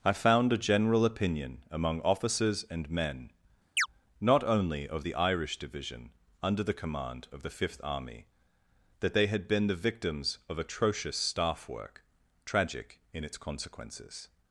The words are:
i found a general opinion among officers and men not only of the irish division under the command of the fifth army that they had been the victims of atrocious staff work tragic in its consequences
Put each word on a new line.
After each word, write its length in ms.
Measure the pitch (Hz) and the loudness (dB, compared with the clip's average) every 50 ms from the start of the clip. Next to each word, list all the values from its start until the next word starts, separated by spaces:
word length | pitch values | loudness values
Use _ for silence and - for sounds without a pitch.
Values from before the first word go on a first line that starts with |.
| _ | _
i 100 | 98 98 | 2 2
found 380 | - - 117 113 117 123 123 | 6 6 6 6 8 6 4
a 60 | 120 | 2
general 480 | 107 - - 101 104 107 110 113 113 113 | 2 4 4 4 6 6 6 6 6 4
opinion 560 | 113 113 - 107 90 82 76 69 64 64 64 - - | 4 2 2 0 2 2 0 -4 -6 -10 -12 -14 -8
among 320 | 78 80 82 82 80 82 | -4 0 0 2 0 2
officers 640 | - 87 98 - - 113 - - 113 107 104 98 - _ | 4 2 4 4 2 -2 0 2 2 2 0 -2 -6 _
and 180 | 85 82 78 73 | -6 -6 -6 -2
men 420 | 82 85 80 76 67 64 62 - _ _ _ _ _ _ _ _ _ - - - _ _ _ _ _ _ | -2 -2 -2 -2 -4 -8 -12 -16 _ _ _ _ _ _ _ _ _ -2 -2 -2 _ _ _ _ _ _
not 240 | 101 117 135 143 - | 4 4 4 4 4
only 420 | - 113 107 95 82 76 71 71 | 2 2 2 2 2 0 -4 -4
of 200 | - 78 80 76 | -6 -6 -6 -6
the 100 | 85 - | -4 0
irish 460 | 73 87 92 92 85 78 - - - | 2 2 2 2 0 -2 -6 -6 -10
division 500 | 76 69 - 71 67 - 62 60 60 58 _ _ _ _ _ _ | -10 -10 -10 -10 -10 -10 -12 -12 -16 -18 _ _ _ _ _ _
under 220 | - 95 104 101 104 | 0 0 0 0 0
the 100 | 104 101 | -2 -2
command 540 | - - 82 76 71 65 62 62 62 - _ | -4 -4 -6 -4 -4 -6 -8 -10 -12 -14 _
of 120 | - 71 - | -16 -12 -12
the 80 | 71 | -12
fifth 320 | - - 95 87 - - - | -4 -4 -4 -4 -4 -8 -6
army 440 | 73 71 69 65 60 57 55 - _ _ _ _ _ _ _ _ _ _ _ _ _ _ _ | -6 -6 -6 -6 -10 -14 -16 -18 _ _ _ _ _ _ _ _ _ _ _ _ _ _ _
that 140 | - 92 - | -4 2 4
they 120 | 107 104 | 4 4
had 220 | 101 107 101 90 | 4 2 -2 0
been 180 | - 107 104 104 | 2 2 4 4
the 160 | 101 95 85 | 2 0 2
victims 560 | 82 117 113 113 - 87 76 73 69 - - - _ | 0 -2 -2 0 -4 -2 -2 -2 -4 -6 -6 -6 _
of 120 | - 85 78 | -8 -6 -6
atrocious 580 | 80 - - - 117 110 101 - - 78 67 | -6 -6 -2 2 2 2 2 0 -6 -6 -6
staff 500 | - - - - - 85 82 80 - - | -4 -4 -4 -2 0 0 0 -2 -4 -8
work 380 | - 62 57 50 - _ - _ _ _ _ _ _ _ _ _ | -10 -10 -10 -10 -12 _ -20 _ _ _ _ _ _ _ _ _
tragic 540 | - - 104 92 - - 62 55 _ - _ _ _ | 0 2 2 2 2 -4 -10 -12 _ -20 _ _ _
in 120 | - 80 76 | -10 -8 -8
its 140 | 73 - | -8 -10
consequences 920 | - - - 73 67 - - - - 58 57 - - - - - - - - _ _ _ _ | -10 -8 -8 -8 -8 -10 -12 -12 -14 -14 -14 -14 -16 -16 -16 -16 -16 -16 -18 _ _ _ _